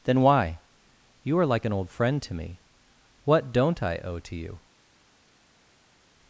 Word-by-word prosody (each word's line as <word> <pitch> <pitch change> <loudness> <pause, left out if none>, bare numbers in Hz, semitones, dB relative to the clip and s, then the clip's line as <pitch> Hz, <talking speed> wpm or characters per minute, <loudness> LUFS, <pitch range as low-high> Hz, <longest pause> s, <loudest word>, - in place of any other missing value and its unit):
Then 130 +1 +3
why? 130 - +5 0.6
You 150 +6 +1
are 180 - +5
like 115 -4 0
an 115 - -1
old 95 -2 -4
friend 125 +6 0
to - - -9
me. 85 +1 -11 0.6
What 150 -3 +3
don't 135 +8 +2
I 85 -1 -2
owe 85 -2 -8
to 90 +1 -13
you?" 80 -1 -12
120 Hz, 155 wpm, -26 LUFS, 90-140 Hz, 0.6 s, why